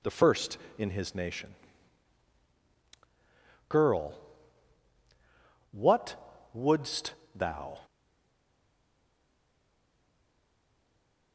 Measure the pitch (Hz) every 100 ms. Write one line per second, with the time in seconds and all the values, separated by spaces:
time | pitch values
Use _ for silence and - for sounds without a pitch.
0 | 104 - 165 110 - - - - 104 98
1 | 90 95 87 - 104 - - - - _
2 | _ _ _ _ _ _ _ _ _ -
3 | _ _ _ _ - - _ 151 151 92
4 | 76 - - - - _ _ _ _ _
5 | _ _ _ - - _ _ 101 135 233
6 | - - - - - 113 135 156 135 -
7 | - - - - 87 73 69 78 - _
8 | _ _ _ _ _ _ _ _ _ _
9 | _ _ _ _ _ _ _ _ _ _
10 | _ _ _ _ _ _ _ _ _ _
11 | _ _ _